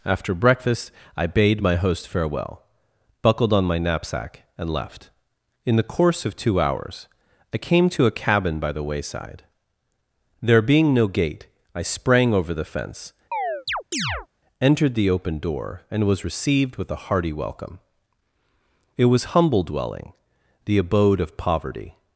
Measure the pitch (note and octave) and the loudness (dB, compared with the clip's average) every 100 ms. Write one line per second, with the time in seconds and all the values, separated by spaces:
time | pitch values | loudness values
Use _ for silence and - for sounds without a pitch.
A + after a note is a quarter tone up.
0 | - F#2+ - F2+ B2 B2+ A#2+ A#2 - _ | -2 -2 -2 0 2 2 -2 -4 -6 _
1 | - - E2+ A2 G#2 G#2+ G2 E2+ F#2+ E2 | -14 -6 -2 2 2 4 2 2 0 -2
2 | - F#2 D#2 C#2+ G1+ - _ _ _ _ | -4 -4 -4 -4 -8 -14 _ _ _ _
3 | _ _ A2+ A2 A#2 G#2 F#2 E2+ E2+ D#2+ | _ _ 0 2 2 2 2 0 0 -2
4 | - B1 A#1 - _ - E2+ D2+ - - | -4 -8 -10 -16 _ -10 -6 -6 -8 -16
5 | - _ _ _ _ _ - A2+ - - | -20 _ _ _ _ _ 0 0 0 2
6 | F3 E3 A2 - A#2+ F#2 D2 A#1 - - | 2 2 -6 -2 0 2 0 -2 -8 -16
7 | - _ _ _ _ A2+ - F3 F3+ - | -20 _ _ _ _ -10 0 4 4 4
8 | A#2+ - - G#2 F2+ D#2 D2+ D2+ D2 D2 | 2 2 0 2 0 -2 -4 -4 -4 -6
9 | - A1+ - - _ _ _ _ _ _ | -8 -12 -12 -18 _ _ _ _ _ _
10 | _ _ _ _ A2+ A2+ G#2+ D3 D#3 B2+ | _ _ _ _ 4 4 6 4 6 4
11 | G#2 F#2 D#2+ - - _ _ F2 F2+ - | 2 2 -2 -4 -18 _ _ -8 -8 -4
12 | - B2 B2 G2+ E2 D#2 - D2 G#1 - | 2 4 4 2 0 -6 -6 -6 -8 -12
13 | - _ _ G#5+ F#5 D5+ C5 - - D4 | -20 _ _ -4 -4 -6 -6 -8 -6 -6
14 | D#3+ - - _ _ _ C3 D3+ D3 A2+ | -6 -8 -10 _ _ _ 2 4 2 2
15 | G2 F2+ F#2 D#2 E2+ C#2+ G1+ - _ G#2+ | 0 0 -2 -6 -6 -6 -8 -12 _ -2
16 | G2+ G2 F2 - - C#3 C3 - F2+ D2+ | 0 0 -2 -6 0 0 0 -4 -8 -8
17 | - F#2+ E2+ D2+ A1 - - F2+ _ _ | -2 -2 -2 -4 -8 -8 -16 -16 _ _
18 | _ _ _ _ _ _ _ _ _ - | _ _ _ _ _ _ _ _ _ 2
19 | B2 B2 - F3 E3+ A2 D#2+ D2 A#1+ G1+ | 4 4 2 2 4 2 0 -4 -6 -8
20 | G1+ _ _ _ _ _ - G#2 F2 G#2 | -14 _ _ _ _ _ 0 0 2 4
21 | G2+ F#2+ E2 - - E2 C#2 A1 G#1 _ | 4 2 -2 -4 -2 -2 -4 -10 -14 _
22 | _ | _